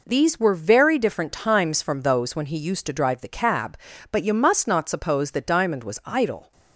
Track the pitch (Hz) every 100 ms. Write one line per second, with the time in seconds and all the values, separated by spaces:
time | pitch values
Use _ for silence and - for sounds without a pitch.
0 | - 254 320 - 226 180 160 233 302 311
1 | 220 - 160 - 226 214 165 156 - 139
2 | 135 127 123 156 143 160 151 190 - 143
3 | 135 127 - - 233 151 110 - - -
4 | - 214 196 214 294 415 - 175 - 160
5 | 165 139 143 143 123 175 190 139 113 -
6 | - 247 202 92 - _ _